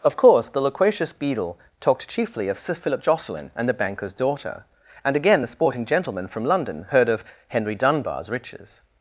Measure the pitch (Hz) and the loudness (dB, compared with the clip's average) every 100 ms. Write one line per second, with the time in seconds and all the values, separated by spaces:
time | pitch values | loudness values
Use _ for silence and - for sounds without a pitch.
0 | 147 - 254 143 - 143 139 - 196 208 | 0 6 8 8 4 0 0 2 0 2
1 | 160 - 143 117 85 - _ _ - 131 | -6 -4 -4 -2 -4 -8 _ _ 0 0
2 | - - 226 117 98 98 - 170 160 135 | -2 -4 -4 -2 -4 -4 -6 -6 -4 -2
3 | - 165 - 82 71 - 120 113 98 98 | 0 0 -2 -10 -10 -4 -2 -2 -4 -4
4 | 98 - 131 143 - - - _ _ - | -10 -4 -4 -2 -8 -12 -18 _ _ -4
5 | 135 143 175 185 117 - 160 123 113 160 | -2 2 4 2 2 -2 -2 -2 -2 -2
6 | 160 95 92 110 120 185 117 78 98 135 | -2 -8 -8 -6 0 0 -2 -10 0 2
7 | 120 110 - - _ 120 107 104 131 151 | 4 0 -6 -20 _ -4 -4 0 0 0
8 | 101 67 87 123 - - 90 - _ _ | -4 -8 -6 -8 -8 -20 -20 -20 _ _